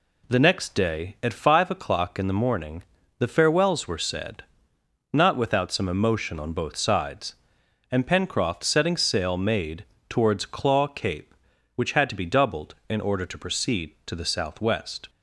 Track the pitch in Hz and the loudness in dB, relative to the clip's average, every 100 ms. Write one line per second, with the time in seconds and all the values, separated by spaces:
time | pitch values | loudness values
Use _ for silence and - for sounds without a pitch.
0 | _ _ _ 123 156 185 - - 90 78 | _ _ _ 6 6 4 -4 0 0 -2
1 | 87 - 120 - 151 156 180 190 - 90 | -8 -4 -6 2 4 6 4 -4 -2 0
2 | 90 - 98 98 123 107 78 82 - _ | 0 -2 -2 0 0 -2 -6 -12 -16 _
3 | _ _ 123 - 160 170 196 165 - 82 | _ _ 0 4 4 4 2 0 -4 -6
4 | - 80 82 - - _ _ _ _ _ | -4 -6 -8 -12 -20 _ _ _ _ _
5 | _ 143 185 123 113 101 90 - 95 92 | _ 2 2 2 0 0 0 -2 -2 2
6 | 113 110 - 82 78 82 78 - - 95 | 2 0 -4 -8 -6 -4 -6 -4 0 0
7 | 71 69 - _ _ _ _ _ _ 127 | -2 -10 -14 _ _ _ _ _ _ -2
8 | 123 180 185 - 85 87 - 151 147 117 | 2 0 0 0 0 -2 0 0 0 0
9 | - 110 92 90 98 110 78 80 - _ | 0 0 0 0 0 0 -2 -8 -14 _
10 | _ - 110 101 - - 139 139 143 - | _ 2 2 2 -4 -2 2 2 2 -2
11 | 107 76 - _ _ _ _ - 120 151 | -6 -6 -12 _ _ _ _ -4 0 0
12 | 143 107 85 131 135 80 78 - _ 110 | 0 -2 2 2 2 -2 -10 -18 _ -4
13 | 95 98 90 - - - - 104 78 _ | -2 -2 -4 -8 -8 -4 -2 -2 -4 _
14 | - 85 82 87 78 - 110 90 - - | -12 -6 -4 -4 -6 -2 -2 -2 -4 -14
15 | - _ | -16 _